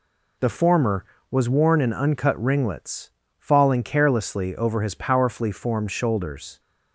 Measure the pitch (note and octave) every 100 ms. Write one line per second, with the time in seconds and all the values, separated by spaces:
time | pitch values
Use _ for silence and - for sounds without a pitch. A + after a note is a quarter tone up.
0 | _ _ _ _ B2 - F3 F3 A#2 G2
1 | - _ _ C3 A#2+ C3+ D#3+ D#3+ B2 F2+
2 | C#3+ C#3+ C#3+ C#2+ A#2+ C#3+ A#2+ D#2 - -
3 | - _ _ _ - C#3+ C#3 B2 A2+ D3
4 | D3 A#2+ - G2+ F#2 - A2+ G#2+ G#2 -
5 | - C3 B2+ - A2 F#2+ A#2+ A2+ G#2 -
6 | A#2+ A2 E2+ C#2+ - - _ _ _